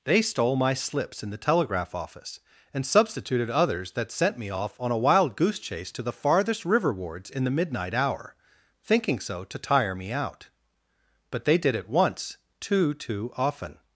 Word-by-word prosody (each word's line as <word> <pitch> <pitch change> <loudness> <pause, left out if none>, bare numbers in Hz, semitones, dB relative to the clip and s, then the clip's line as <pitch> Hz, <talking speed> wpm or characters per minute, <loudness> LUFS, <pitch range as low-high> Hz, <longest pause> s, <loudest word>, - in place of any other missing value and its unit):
They 210 - +5
stole 135 - +1
my 130 0 +3
slips 135 +2 -4
in 105 - -7
the 105 - -8
telegraph 125 - +1
office - - -9 0.3
and 135 -1 -3
substituted 135 - +3
others 115 - +1
that - - -4
sent - - +1
me 105 -4 -7
off 100 +2 -5
on 125 -1 -2
a 120 - +1
wild 140 - +5
goose 190 +4 +1
chase 85 +2 -8
to 125 - -7
the 120 0 -3
farthest 205 +9 +2
river 210 - +3
wards 90 0 -9
in 135 -1 -3
the 130 - +1
midnight 130 - -2
hour, - - -1 0.5
thinking 220 - +2
so 90 0 -7
to 95 - -10
tire 130 -9 +2
me 95 +1 -8
out. - - -5 0.8
But - - -6
they - - +6
did - - +1
it - - -6
once - - +1 0.2
too 190 -7 +2
too 115 -5 -6
often. 130 - -3
130 Hz, 185 wpm, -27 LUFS, 100-170 Hz, 0.8 s, they